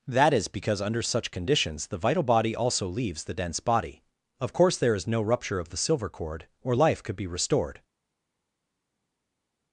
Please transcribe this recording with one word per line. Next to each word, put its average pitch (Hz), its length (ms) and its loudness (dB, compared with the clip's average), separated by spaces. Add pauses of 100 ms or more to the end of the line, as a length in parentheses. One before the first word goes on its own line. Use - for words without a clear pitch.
That 139 260 6
is 104 140 2
because 101 340 -2
under 113 200 0
such - 300 -2
conditions 90 560 -2
the 104 100 -8
vital 135 260 0
body 113 320 2
also 117 320 0
leaves 92 360 -4
the 95 100 -8
dense 87 260 -4
body. 110 440 -2 (380)
Of 127 120 -4
course 175 240 4
there 120 180 2
is 92 120 -4
no 113 140 0
rupture 107 380 0
of 85 100 -6
the 92 80 -10
silver 120 320 -2
cord, 80 380 -8 (140)
or 123 140 -2
life 139 280 2
could 101 140 -6
be 98 120 -6
restored. 87 540 -2 (1900)